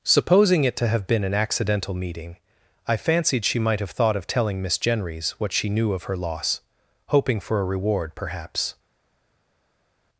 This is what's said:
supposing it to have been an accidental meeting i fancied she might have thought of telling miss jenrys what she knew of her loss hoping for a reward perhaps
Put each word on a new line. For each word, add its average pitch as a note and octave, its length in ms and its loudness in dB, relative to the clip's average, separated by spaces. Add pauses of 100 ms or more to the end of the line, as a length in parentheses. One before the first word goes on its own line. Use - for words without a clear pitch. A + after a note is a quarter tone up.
supposing F3+ 600 4
it C3 120 0
to A#2+ 120 0
have G#2+ 180 0
been A2 180 2
an F#2+ 120 0
accidental G#2 580 0
meeting E2+ 440 -6 (500)
i A2+ 100 2
fancied D#3+ 480 0
she - 140 0
might A2 200 2
have G2 120 -4
thought A2 240 2
of G2 100 -4
telling G#2+ 340 -2
miss F#2+ 200 -2
jenrys F#2 580 -2
what G#2 160 -4
she - 160 -2
knew G#2+ 240 2
of F2+ 120 -6
her F#2+ 120 -4
loss E2 440 -4 (460)
hoping C3+ 320 2
for G#2+ 220 -2
a F#2+ 40 0
reward F#2+ 500 -2
perhaps E2+ 580 -6 (1500)